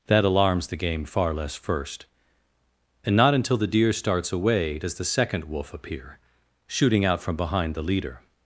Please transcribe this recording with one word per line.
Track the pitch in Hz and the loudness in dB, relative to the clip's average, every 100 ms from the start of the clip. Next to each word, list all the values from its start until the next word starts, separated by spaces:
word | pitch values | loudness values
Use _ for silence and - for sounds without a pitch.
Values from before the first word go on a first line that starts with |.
| - | 4
That | 107 | 4
alarms | 98 95 98 90 - | 4 4 4 2 -4
the | |
game | 82 87 80 | -6 -4 -4
far | 78 101 85 | -4 -2 -2
less | 78 73 | -2 -6
first; | - - 80 69 - - _ _ _ _ _ _ _ _ _ | -8 -6 -4 -6 -14 -20 _ _ _ _ _ _ _ _ _
and | - | 0
not | 104 131 | 4 6
until | 143 113 123 | 4 0 0
the | 104 | 2
deer | 107 113 | 2 2
starts | 104 - 90 - | 2 0 -2 -2
away | 90 104 110 80 76 | -2 0 0 0 -4
does | 90 | -6
the | - | -6
second | 92 - 113 90 | -4 0 0 -2
wolf | 78 76 71 | -6 -8 -8
appear, | - - 71 - - _ _ _ _ _ | -14 -12 -12 -12 -20 _ _ _ _ _
shooting | - 135 107 | 0 4 4
out | 98 87 | 4 0
from | - | -2
behind | 80 87 95 80 | -4 -2 -2 -2
the | 80 | -4
leader. | 78 95 73 62 _ _ | -2 -2 -4 -14 _ _